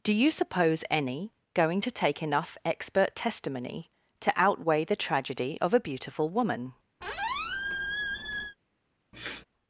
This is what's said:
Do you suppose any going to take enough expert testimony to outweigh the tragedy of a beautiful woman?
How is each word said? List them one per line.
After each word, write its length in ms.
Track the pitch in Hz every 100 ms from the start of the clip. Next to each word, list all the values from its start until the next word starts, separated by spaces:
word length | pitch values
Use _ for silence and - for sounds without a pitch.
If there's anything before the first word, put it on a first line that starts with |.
Do 100 | -
you 180 | 208 285
suppose 520 | - - 180 170 160 -
any 420 | 156 135 135 208 _ _
going 300 | - 160 185
to 100 | 247
take 320 | - 160 147
enough 320 | 156 143 170 -
expert 520 | - - - 190 190 -
testimony 720 | 233 - 156 131 123 - - _ _ _
to 100 | -
outweigh 520 | - 190 - 160 156 160
the 100 | 196
tragedy 640 | - 147 131 127 127 160
of 140 | 175
a 60 | 240
beautiful 480 | 175 135 - - 156
woman? 460 | 196 220 117 127 - _ _ 370 698 880 1077 1077 1077 1077 807 784 807 831 807 855 855 831 831 _ _ _ _ _ - - - - _